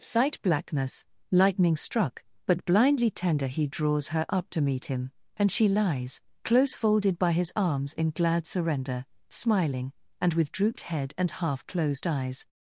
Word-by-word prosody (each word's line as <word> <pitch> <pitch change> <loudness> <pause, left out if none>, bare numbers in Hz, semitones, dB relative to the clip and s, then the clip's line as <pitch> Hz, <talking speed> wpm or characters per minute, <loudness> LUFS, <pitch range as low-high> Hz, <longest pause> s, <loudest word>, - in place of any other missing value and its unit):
Sight 250 +5 +3
blackness, 145 -7 -1 0.2
lightning 185 -2 +4
struck; 170 - 0 0.2
but 180 -1 +1
blindly 235 +6 +4
tender 165 -7 0
He 145 +3 -1
draws 150 0 0
her 160 0 -1
up 190 +1 -2
to 160 - -2
meet 135 -1 -1
him, 130 -4 -4 0.3
and 205 -1 +3
she 220 0 +4
lies 165 -12 0 0.2
Close 255 +3 +4
folded 210 -5 +1
by 175 -2 +2
his 175 +1 0
arms 145 -7 0
in 160 -1 0
glad 165 0 0
surrender, 135 -7 -2 0.2
Smiling, 145 - +1 0.3
and 175 -2 +2
with 165 -3 0
drooped 210 +4 -1
head 150 -4 -4
and 180 -2 0
half 140 -7 -3
closed 155 -3 -2
eyes. 130 -5 -2
165 Hz, 160 wpm, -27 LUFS, 140-195 Hz, 0.3 s, lightning